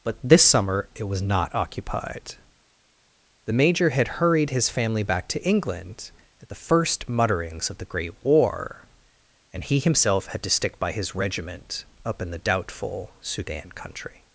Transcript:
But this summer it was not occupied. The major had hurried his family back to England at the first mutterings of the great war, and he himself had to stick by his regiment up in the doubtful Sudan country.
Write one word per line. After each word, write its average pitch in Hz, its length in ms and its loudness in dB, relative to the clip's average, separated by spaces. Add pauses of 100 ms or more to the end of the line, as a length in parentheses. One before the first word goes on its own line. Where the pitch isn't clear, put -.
But 113 200 -4
this 131 200 10
summer 98 520 4
it - 80 -8
was 98 180 -2
not 95 320 0
occupied. - 800 -6 (1080)
The 110 80 -2
major 165 380 4
had 123 180 2
hurried 160 420 2
his 127 200 0
family 113 340 0
back 92 260 -2
to - 140 -4
England 101 680 -4 (300)
at - 100 -18
the - 60 -12
first - 520 0
mutterings 90 600 0
of - 100 -12
the - 80 -10
great 85 260 -6 (120)
war, - 640 2 (680)
and 82 100 -6
he 139 160 2
himself 110 480 2
had - 140 -6
to 95 80 -6
stick - 280 -2
by 90 140 -2
his 101 240 -6
regiment 92 720 -6 (180)
up 113 160 -6
in 87 100 -6
the 82 80 -8
doubtful 95 840 -4
Sudan - 540 -8
country. - 480 -14 (140)